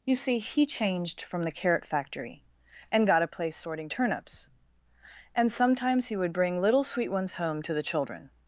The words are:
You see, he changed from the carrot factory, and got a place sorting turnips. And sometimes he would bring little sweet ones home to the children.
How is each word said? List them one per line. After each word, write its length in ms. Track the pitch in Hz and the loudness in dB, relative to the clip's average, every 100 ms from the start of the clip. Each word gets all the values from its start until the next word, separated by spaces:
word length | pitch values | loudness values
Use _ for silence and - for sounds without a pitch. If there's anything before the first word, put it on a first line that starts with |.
You 120 | - | 0
see, 240 | 254 - 240 | 0 2 -2
he 260 | 208 - | 0 2
changed 560 | 294 - 208 185 170 - | 2 2 0 0 -4 -6
from 220 | - 175 | -6 -4
the 80 | 165 | -4
carrot 340 | - 185 170 | 0 2 2
factory, 580 | - 151 139 - 120 - _ _ _ - - | 0 -2 -2 -10 -10 -14 _ _ _ -20 0
and 160 | 220 214 | 2 6
got 160 | 165 | 4
a 40 | 165 | 4
place 280 | - 165 | -2 -4
sorting 340 | - 165 160 156 | -4 -6 -6 -6
turnips. 600 | - 247 127 - - - _ _ _ _ _ - - - | -2 0 -2 -4 -6 -6 _ _ _ _ _ -20 -20 -6
And 160 | - 240 | 0 2
sometimes 560 | - 247 254 254 254 240 | 4 4 4 2 0 0
he 100 | 208 | -2
would 160 | 180 | -2
bring 280 | 170 180 180 | 0 0 2
little 220 | 196 262 | 4 4
sweet 260 | 269 247 233 | 2 -2 -2
ones 240 | 190 190 | -2 -4
home 280 | - 170 151 | -4 -4 -4
to 100 | 151 | -4
the 100 | 151 | -4
children. 480 | 151 160 123 87 107 _ | -2 -4 -4 -8 -16 _